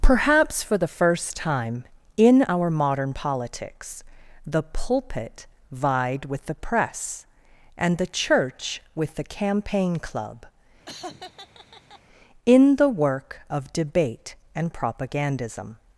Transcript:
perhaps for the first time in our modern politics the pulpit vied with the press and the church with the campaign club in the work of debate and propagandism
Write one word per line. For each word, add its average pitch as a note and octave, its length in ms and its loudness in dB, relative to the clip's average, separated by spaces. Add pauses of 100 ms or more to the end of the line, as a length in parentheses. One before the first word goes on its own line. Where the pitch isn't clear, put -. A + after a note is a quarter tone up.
perhaps D4+ 600 4
for G#3 160 -2
the E3+ 80 0
first - 500 0
time B2 460 -4 (340)
in B3 300 8
our F3 240 0
modern C#3 460 0
politics - 880 -8 (420)
the D#3 180 -2
pulpit - 840 -4 (240)
vied C3 540 -2
with C#3 220 -8
the D#3 80 -6
press - 720 -4 (520)
and F3 200 0
the F#3 100 -2
church - 760 -2 (100)
with D#3+ 220 -4
the D3 80 -6
campaign G3+ 760 -2
club A2+ 460 -10 (2000)
in C4 300 8
the C#4+ 140 4
work C#3+ 500 -2 (100)
of C#3 220 -6
debate D3+ 640 -4 (180)
and D#3 200 -6
propagandism B2 1040 -6 (200)